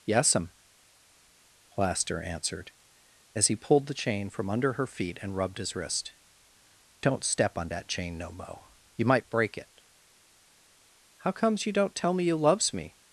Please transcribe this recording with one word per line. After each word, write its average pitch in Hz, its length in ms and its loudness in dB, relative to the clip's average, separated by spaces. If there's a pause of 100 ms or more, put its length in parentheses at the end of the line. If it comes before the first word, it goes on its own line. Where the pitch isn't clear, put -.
"Yes'm," 107 460 4 (1200)
Plaster 90 500 0
answered 87 500 -6 (640)
as 107 140 4
he 110 80 4
pulled 139 320 4
the 147 60 -6
chain 101 360 -2
from 98 200 -4
under 123 240 0
her 127 140 -2
feet 87 340 -4
and 98 140 -6
rubbed 95 220 -2
his 95 180 -6
wrist. - 380 -4 (880)
"Don't 135 220 0
step - 340 0
on 82 120 -4
dat 85 200 -6
chain 87 300 -6
no 85 140 -8
mo'. - 340 -14 (320)
You 113 80 0
might 123 240 2
break 113 280 0
it." - 240 -16 (1400)
"How 190 120 -2
comes 220 360 0
you 208 60 -4
don't 202 220 0
tell 175 180 0
me 180 120 0
you 165 120 2
loves 156 360 4
me?" 90 240 -8 (160)